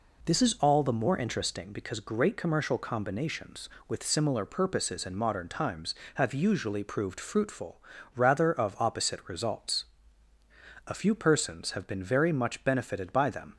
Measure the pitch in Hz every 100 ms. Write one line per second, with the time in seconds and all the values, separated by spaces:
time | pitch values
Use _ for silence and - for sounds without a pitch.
0 | _ _ - 170 247 - 147 147 135 113
1 | 113 107 117 104 92 - 90 104 - 107
2 | - 110 160 - 175 156 - 123 - 113
3 | 101 98 156 - - - - - - 113
4 | - 156 151 123 98 - - 107 - 90
5 | 92 92 113 101 87 - 143 82 82 -
6 | - - 131 135 196 185 107 104 101 -
7 | 98 - - 208 - - 85 - - -
8 | - 120 123 143 165 160 104 98 117 -
9 | - - - 85 113 - - - - _
10 | - _ - _ _ - - - - -
11 | 190 220 160 151 - 85 - - - 98
12 | 92 131 165 147 117 - - 131 - 98
13 | 92 131 139 87 76